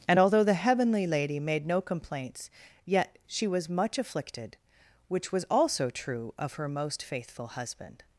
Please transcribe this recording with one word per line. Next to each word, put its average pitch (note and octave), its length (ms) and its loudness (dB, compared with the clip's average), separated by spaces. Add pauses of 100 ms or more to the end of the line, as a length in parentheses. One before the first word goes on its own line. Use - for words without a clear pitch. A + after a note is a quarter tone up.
And F3+ 120 6
although G3+ 260 6
the G3+ 100 6
heavenly A3+ 520 2
Lady D3 340 0
made D3+ 260 -2
no F3 160 2
complaints, D3 680 -8 (360)
yet F3+ 400 0
She - 200 -4
was F3+ 240 -2
much F#3 280 0
afflicted, - 580 -8 (520)
which F3+ 240 -2
was F#3 180 0
also A3+ 400 2
true A#2 480 -8
of C#3+ 160 -6
her D3+ 140 -6
most C#3+ 360 -6
faithful A#2+ 440 -10
husband. - 560 -12 (140)